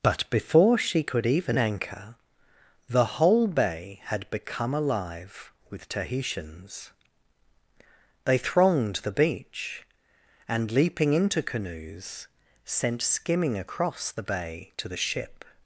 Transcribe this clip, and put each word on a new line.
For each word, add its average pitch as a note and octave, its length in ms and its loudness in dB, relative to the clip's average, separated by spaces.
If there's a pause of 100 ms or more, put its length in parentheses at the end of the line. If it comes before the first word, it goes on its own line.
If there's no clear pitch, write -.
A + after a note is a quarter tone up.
But - 260 2
before F3+ 480 6
she - 260 0
could A#2 220 -2
even B2+ 320 2
anchor G#2+ 580 -4 (760)
the A#2+ 140 6
whole G#3 420 4
bay G2 580 -2
had G#2 240 -6
become - 440 -4
alive G2 800 -4 (160)
with - 180 -12
Tahitians. F#2 1040 -8 (1300)
They C3 120 4
thronged D#3 600 2
the G2+ 160 -4
beach, - 720 -2 (600)
and, A2+ 260 -2
leaping D3 420 2
into F3+ 280 2
canoes, F2 840 -8 (380)
sent A#2+ 360 -2
skimming E3 560 0
across - 540 -4
the - 120 -8
bay F2 520 -6
to - 140 -10
the F2+ 80 -6
ship. - 480 -6 (200)